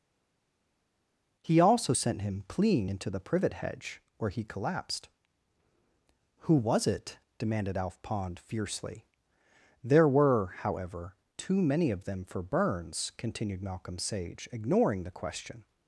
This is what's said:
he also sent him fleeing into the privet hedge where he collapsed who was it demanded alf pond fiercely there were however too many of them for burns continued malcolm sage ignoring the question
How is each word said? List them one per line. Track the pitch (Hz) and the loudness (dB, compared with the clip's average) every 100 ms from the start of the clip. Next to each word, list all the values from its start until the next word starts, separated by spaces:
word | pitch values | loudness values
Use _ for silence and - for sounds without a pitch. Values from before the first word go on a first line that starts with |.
| _ _ _ _ _ _ _ _ _ _ _ _ _ _ | _ _ _ _ _ _ _ _ _ _ _ _ _ _
he | - 165 | 4 8
also | 180 233 - | 8 6 2
sent | 123 120 101 | 0 0 -2
him | 101 95 - | -2 -4 -6
fleeing | - 220 156 95 | 0 2 4 2
into | 98 110 | -4 -4
the | 95 | -6
privet | - 165 104 | -2 0 0
hedge | - 92 - - - _ _ | -2 -8 -8 -14 -16 _ _
where | 110 | -4
he | 113 | -4
collapsed | 107 98 117 175 - - - _ _ _ _ _ _ _ _ _ _ _ _ _ | -6 -6 -4 -6 -6 -10 -10 _ _ _ _ _ _ _ _ _ _ _ _ _
who | - | 2
was | 156 113 185 127 | 4 4 2 2
it | 90 - - _ _ | -2 -8 -20 _ _
demanded | 110 110 98 92 | -4 -2 -2 -4
alf | 92 - | -4 -8
pond | - 107 92 87 | -6 -6 -4 -10
fiercely | _ 113 101 - 101 101 _ _ _ _ _ _ _ _ | _ -6 -6 -6 -10 -12 _ _ _ _ _ _ _ _
there | 117 156 156 | 4 6 8
were | 131 143 120 95 - | 6 6 4 2 -4
however | 107 87 90 87 87 _ _ - | -4 -4 -6 -10 -12 _ _ -16
too | - 190 | -2 0
many | 165 147 160 | 2 2 0
of | 92 | 0
them | 95 95 | -4 -8
for | 92 98 | -6 -8
burns | 90 156 196 90 82 80 - - | -2 0 0 -2 -6 -8 -8 -6
continued | 113 - 107 92 | -8 -4 -6 -4
malcolm | 98 92 - 90 | -6 -8 -10 -8
sage | - 104 87 - - | -6 -4 -6 -10 -12
ignoring | 113 110 202 208 98 | -8 0 2 2 0
the | 87 | -6
question | - 78 - - 117 _ _ | -8 -8 -8 -14 -16 _ _